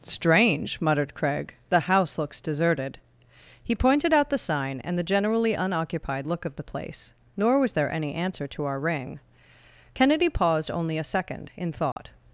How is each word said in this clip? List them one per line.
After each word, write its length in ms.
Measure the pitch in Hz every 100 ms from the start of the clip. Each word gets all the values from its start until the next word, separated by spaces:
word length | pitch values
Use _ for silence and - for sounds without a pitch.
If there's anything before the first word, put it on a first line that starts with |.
"Strange," 760 | - - 170 165 233 151 - -
muttered 320 | 160 147 147
Craig. 400 | - 147 143 147 - _
"The 120 | 175
house 360 | 175 190 170 -
looks 240 | 147 -
deserted." 560 | - 147 170 147 135 - _ _ _ - - -
He 120 | -
pointed 360 | 226 254 285 320
out 200 | 302 294
the 60 | 269
sign 420 | - 151 135 131
and 180 | - 175
the 60 |
generally 500 | 170 196 208 226 226
unoccupied 720 | 190 185 170 160 160 - 135 139
look 200 | 170 151
of 100 | 135
the 80 |
place. 480 | - 143 - - - _ _ -
Nor 220 | 220 277
was 160 | 262
there 180 | - 143
any 220 | 160 151
answer 340 | 160 185 - 139
to 160 | -
our 160 | 143 135
ring. 400 | 156 156 123 139 _ _ - - - - -
Kennedy 360 | - 262 302 349
paused 400 | - 175 156 156
only 260 | 170 165 160
a 80 |
second, 480 | 160 190 - - 147
in 160 | - 175
thought. 420 | - 147 - - - -